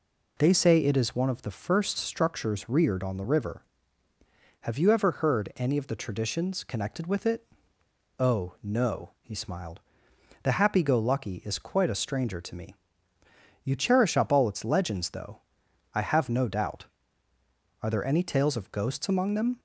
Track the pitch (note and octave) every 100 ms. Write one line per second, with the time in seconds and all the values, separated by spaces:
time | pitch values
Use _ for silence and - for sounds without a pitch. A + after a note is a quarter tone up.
0 | _ _ _ _ D#3 F#3 F3 E3 C#3 C3+
1 | A#2+ B2 C3 B2 G#2 - - F#3+ G3 -
2 | - - D#3+ - A2+ G2+ - C3+ D3+ F#2
3 | F#2+ F#2+ G2 D3+ G2 D2 _ _ _ _
4 | _ _ _ _ _ _ - A2+ F#3 A3
5 | F#3+ - D#3 A#2+ G2 - B2 C#3+ C#3+ A2+
6 | - G#2 A2+ - F3+ F#3 - A2+ G#2 -
7 | E3+ G3 A3+ A3+ _ _ _ _ _ _
8 | _ - B2+ A2+ F2 - G#2 A2 B2 F2+
9 | - _ - G#2 - F2 E2+ E2+ _ _
10 | _ _ _ - C3+ B2 G#3 F#3+ C#3+ B2
11 | A2 C#3 G2+ F2+ G#2 - - G3 F3 A2
12 | - C3+ B2 F2 - F2+ E2 - _ _
13 | _ _ _ _ - _ - C3 - B3+
14 | G3+ C3+ G#2+ C#3+ A#2 - A2 D#3+ F#3 G2
15 | E2+ F#2 F#2 G#2 _ _ _ _ _ G#2+
16 | G2+ D#3+ C#3 A#2+ A#2+ G#2 G2+ - - _
17 | _ _ _ _ _ _ _ _ A2+ G#2+
18 | C3 D3+ F3+ C#3 D3 A#2+ - G#2 A2 -
19 | - F#3+ G3 G#3 A#3 B3